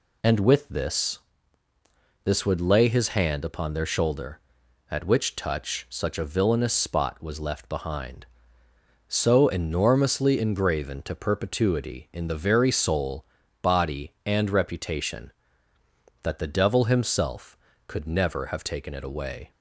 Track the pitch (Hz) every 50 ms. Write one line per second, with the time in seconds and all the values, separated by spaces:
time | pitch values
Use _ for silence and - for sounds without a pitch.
0 | _ _ _ _ - 113 113 101 98 117 143 143 - _ - 73 65 - - -
1 | - - - - _ _ _ _ _ _ _ _ _ _ _ _ _ _ _ _
2 | _ _ _ _ _ 101 98 - - 104 95 82 87 90 98 110 117 120 110 123
3 | 110 - - 104 90 78 76 73 69 82 - - 82 78 78 80 80 - - -
4 | 82 80 73 69 65 65 - _ _ _ _ _ _ _ _ _ _ _ - 76
5 | 82 90 113 139 - - - - - 76 73 71 - - - - - _ - -
6 | - 82 - - 80 73 76 92 98 107 117 117 120 113 - - - - - 78
7 | 71 64 - _ 82 78 73 73 76 76 73 - - _ 78 76 - 80 76 71
8 | 65 62 65 65 - _ _ _ _ _ _ _ _ _ _ _ _ _ _ _
9 | _ _ - - - 117 120 131 143 - - 92 82 80 80 90 98 117 131 135
10 | 135 135 - - 135 139 139 110 113 110 104 95 95 90 82 76 71 69 69 73
11 | - - 87 _ - 104 104 - - - - - 117 101 82 73 65 65 62 64
12 | - _ - 85 85 80 80 76 78 98 110 117 127 131 123 - - - 80 73
13 | 69 67 67 67 _ _ _ _ _ _ _ _ - 92 90 90 87 80 71 69
14 | 71 - _ _ _ 104 104 104 104 98 101 98 90 - 87 85 - - 82 71
15 | - - - 57 58 67 _ _ _ _ _ _ _ _ _ _ _ _ _ _
16 | _ - _ _ - 80 78 - 85 76 73 92 95 101 110 127 123 110 127 123
17 | 117 - - - 90 67 60 - - - - _ _ _ _ _ _ - - -
18 | 73 80 82 92 92 82 - 71 67 - - 85 - - 82 71 - - 71 69
19 | 69 67 69 73 69 65 60 62 - _ _ _